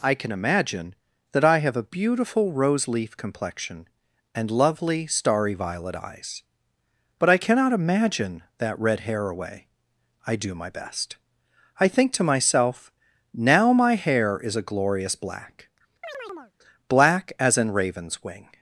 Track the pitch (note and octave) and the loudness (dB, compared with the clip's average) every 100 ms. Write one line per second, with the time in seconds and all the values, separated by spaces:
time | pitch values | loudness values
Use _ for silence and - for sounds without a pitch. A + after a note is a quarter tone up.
0 | C3+ C3 - G2 A2 G3 D3 F#2+ E2+ - | 0 -2 -4 -4 0 0 -2 -6 -10 -16
1 | _ _ _ C#3 D#3 D#3+ D3 A#2+ G#2+ F3 | _ _ _ 4 6 4 2 -2 -6 -4
2 | G#3+ B3 A#3+ A3 G3+ C#3 C#3 C#3+ C3 A#2 | -2 -2 -2 0 0 2 2 2 0 -2
3 | A2+ - G#2 - F2+ - - E2+ E2+ _ | -4 -8 -10 -8 -10 -8 -12 -14 -18 _
4 | _ _ _ - A2 A2+ D3 E3 E3 D#3+ | _ _ _ -6 -2 2 2 2 -4 -4
5 | D#3+ - B2+ G#2+ G#2 F#2+ F2+ F2 F2+ F2 | -4 -2 0 2 0 -4 -6 -6 -10 -10
6 | F#2+ - - - _ _ _ _ _ _ | -12 -14 -16 -16 _ _ _ _ _ _
7 | _ _ E3+ F3+ - A#3+ C4 A#3 E3 G3 | _ _ 4 4 4 2 2 0 2 2
8 | A3+ - G2 E2+ _ _ A2+ G2+ A2 A2 | 0 0 -6 -8 _ _ -6 0 0 0
9 | A2+ G#2+ G2+ F2+ F2+ G2 _ _ _ _ | -2 -4 -4 -6 -10 -12 _ _ _ _
10 | _ _ - A2+ G2+ F2 E2+ - - - | _ _ -6 -4 -4 -8 -10 -10 -10 -10
11 | - - _ _ _ _ _ - F#3+ - | -10 -12 _ _ _ _ _ 0 2 4
12 | C4 - E3+ C3+ - C#3 B2 B2+ - _ | 0 2 2 2 4 4 2 0 -18 _
13 | _ _ _ - A#2 E3 A#3 B3 A#3+ A3 | _ _ _ 0 4 6 6 4 4 2
14 | E3+ C3 G#2+ G2 A2+ A2 F#2 G#2 G2 G2 | 2 2 2 -2 -4 -4 -4 -2 0 -2
15 | F#2+ - F#2+ F#2+ - - - _ _ _ | -4 -6 -8 -10 -14 -20 -20 _ _ _
16 | E5 C5+ A4+ E4+ A#3 _ _ _ _ C3 | -14 -12 -12 -14 -18 _ _ _ _ 4
17 | D3 F3+ - - C3 A#2+ A2+ G2+ F#2 F2+ | 6 4 -6 -2 0 2 0 0 -2 -6
18 | E2+ - G2 F#2+ G2 _ | -14 -14 -14 -16 -20 _